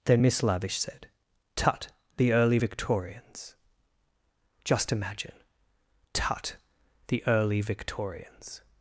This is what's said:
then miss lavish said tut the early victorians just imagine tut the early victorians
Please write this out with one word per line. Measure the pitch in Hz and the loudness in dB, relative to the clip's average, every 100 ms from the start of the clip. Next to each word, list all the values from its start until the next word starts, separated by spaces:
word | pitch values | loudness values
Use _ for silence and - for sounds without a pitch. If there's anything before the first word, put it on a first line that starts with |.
then | - 120 | 6 6
miss | 127 - | 6 4
lavish | 120 90 98 - | 0 0 -4 -6
said | - - - _ _ _ _ | -8 -10 -20 _ _ _ _
tut | - - - - _ _ - | 0 0 0 -12 _ _ 0
the | 123 | 4
early | 117 117 | 4 4
victorians | 120 113 - - 107 90 - - - - _ _ _ _ _ _ _ _ _ _ _ | 4 2 -4 -2 -2 -2 -14 -18 -20 -20 _ _ _ _ _ _ _ _ _ _ _
just | - 127 - | -2 0 0
imagine | 110 98 104 - - _ _ _ _ _ _ _ | -2 -4 -8 -12 -14 _ _ _ _ _ _ _
tut | - - - - - _ _ _ _ - | -2 -2 -4 -8 -14 _ _ _ _ -4
the | 127 - | -2 2
early | 110 107 104 | 2 2 0
victorians | 104 101 - - 101 87 - - - - _ _ | -2 -6 -8 -8 -8 -10 -16 -20 -18 -18 _ _